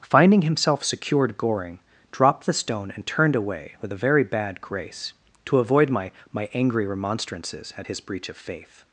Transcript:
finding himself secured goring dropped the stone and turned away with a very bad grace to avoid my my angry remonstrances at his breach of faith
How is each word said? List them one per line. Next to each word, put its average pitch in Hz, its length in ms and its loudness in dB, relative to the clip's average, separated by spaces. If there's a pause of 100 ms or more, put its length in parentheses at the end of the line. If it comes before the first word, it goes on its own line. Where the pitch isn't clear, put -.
finding 190 400 8
himself 151 420 0
secured 131 540 -2
goring 98 420 -4 (320)
dropped - 340 4
the 175 80 0
stone 104 420 -4
and 101 100 -10
turned 156 300 2
away 98 460 -4
with 101 100 -8
a 98 100 -8
very 139 220 4
bad 104 360 -4
grace - 540 -10 (320)
to 135 140 2
avoid 135 300 4
my 95 220 -4 (200)
my 107 220 -6
angry 120 320 0
remonstrances 98 920 -6
at 98 100 -12
his - 160 -8
breach 95 280 -10
of - 80 -14
faith - 560 -14